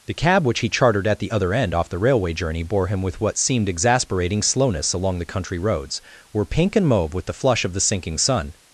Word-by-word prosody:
The - - -6
cab 180 +7 +3
which 115 0 +1
he 115 - -1
chartered 115 -6 +3
at 105 -1 +1
the - - -6
other 95 -5 0
end 85 - 0
off 85 0 -1
the - - -6
railway 90 -3 +2
journey 80 0 -4
bore 95 +3 -1
him 95 -1 -3
with 95 -1 -5
what 105 -2 -1
seemed 120 -7 +2
exasperating 100 0 +1
slowness 130 -2 +2
along 90 0 -2
the 85 - -7
country 95 -1 -6
roads, 110 +5 -3 0.3
were 105 -1 -1
pink 170 +6 0
and 220 -6 +3
mauve 100 - +1
with - - -7
the - - -6
flush - - +1
of 90 - -8
the 100 - 0
sinking 85 -7 0
sun. 75 +1 +1
100 Hz, 240 wpm, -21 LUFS, 90-115 Hz, 0.3 s, cab